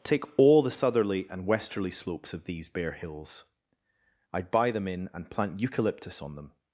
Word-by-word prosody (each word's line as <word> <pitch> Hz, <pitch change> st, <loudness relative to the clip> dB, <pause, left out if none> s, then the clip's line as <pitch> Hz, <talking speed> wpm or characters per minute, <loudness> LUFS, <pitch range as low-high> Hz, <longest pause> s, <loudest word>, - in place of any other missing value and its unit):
Take 150 Hz, -1 st, +2 dB
all 145 Hz, +3 st, +10 dB
the 130 Hz, -3 st, -1 dB
southerly 110 Hz, -8 st, +2 dB
and 95 Hz, 0 st, -9 dB
westerly 105 Hz, -3 st, -1 dB
slopes 90 Hz, -, -3 dB
of -, -, -10 dB
these 85 Hz, -2 st, -8 dB
bare 85 Hz, -2 st, -4 dB
hills. 75 Hz, -2 st, -7 dB, 0.9 s
I'd 90 Hz, +1 st, -5 dB
buy 115 Hz, +2 st, +4 dB
them 105 Hz, -4 st, -3 dB
in 90 Hz, 0 st, -6 dB
and 90 Hz, -2 st, -12 dB
plant 105 Hz, -2 st, -3 dB
eucalyptus 125 Hz, -, -2 dB
on 70 Hz, +1 st, -11 dB
them. 75 Hz, -1 st, -16 dB
95 Hz, 180 wpm, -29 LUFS, 85-115 Hz, 0.9 s, all